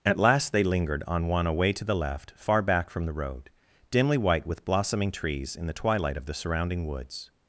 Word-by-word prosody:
At - - +4
last 130 +8 +5
they 105 -1 +4
lingered 85 -6 0
on 85 0 -1
one 85 0 +1
away 90 +4 +2
to 105 - -7
the 105 -1 +1
left, 75 -5 -5
far 105 0 +2
back 90 -3 +2
from 85 -1 -5
the 80 - -4
road, 70 -4 -8 0.4
dimly 140 +4 +4
white 90 - +2
with - - -6
blossoming 100 +2 +1
trees 70 -7 -5
in 85 - -7
the 80 - -4
twilight 85 -5 0
of 65 - -9
the - - -7
surrounding 85 +1 -2
woods. 65 -4 -9
85 Hz, 215 wpm, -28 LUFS, 75-100 Hz, 0.4 s, last